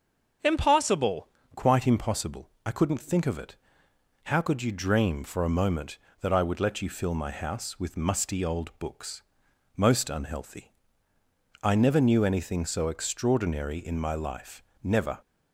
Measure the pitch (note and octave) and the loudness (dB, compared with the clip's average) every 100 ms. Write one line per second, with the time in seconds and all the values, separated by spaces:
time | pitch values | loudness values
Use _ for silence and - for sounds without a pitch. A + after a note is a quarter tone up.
0 | _ _ _ _ D4 D#4+ D4 D4+ - F3+ | _ _ _ _ 0 2 4 4 4 2
1 | A#2+ E2 - _ _ - C3 B2+ B2+ A2+ | 2 -2 -10 _ _ 0 4 4 4 2
2 | - G2+ D#2+ C#2+ - _ A2+ - D3+ D3+ | 2 -4 -4 -8 -16 _ -8 0 0 0
3 | - F3 D3+ F#2 - - _ _ _ _ | 0 0 0 -4 -10 -18 _ _ _ _
4 | _ _ - D3+ E3 C3+ A#2+ F#2 F#2+ G#2+ | _ _ -2 0 0 -2 -2 -4 2 4
5 | G#2+ D2 C#2 F#2 E2+ E2+ G2 E2 C2+ - | 4 0 -6 -2 2 2 2 0 -4 -14
6 | _ _ F#2+ F#2 F2 F2 G#2 - F#2 - | _ _ 0 2 2 0 -2 -2 -8 -4
7 | F#2 E2 D2 C#2+ D#2 G2+ - - F2 - | -2 -2 -4 -6 -8 -6 -10 -8 -8 -2
8 | E2 F#2+ - F#2+ F2 E2+ D#2+ _ E2 - | -2 -2 -4 -4 -2 -4 -6 _ -12 -10
9 | - - _ _ _ _ _ - G#2 B2 | -16 -16 _ _ _ _ _ 0 2 2
10 | - D#2 C#2+ D2+ - - - _ _ _ | -2 -6 -6 -8 -8 -16 -18 _ _ _
11 | _ _ _ _ _ _ G#2 G#2 B2+ D3+ | _ _ _ _ _ _ 2 4 4 6
12 | B2 A#2 G2+ F#2 - F2+ E2 - D#2+ D#2+ | 6 6 4 2 -2 -4 -2 -2 -2 -4
13 | - - B2 B2+ F#2+ D2 D2 E2 E2+ E2 | -8 -2 0 2 0 -2 -4 -6 -4 -4
14 | D#2+ D#2 D2+ B1+ - - _ _ F#2 G#2+ | -2 -2 -4 -8 -14 -20 _ _ 0 0
15 | D#2 B1+ _ _ _ | 0 -8 _ _ _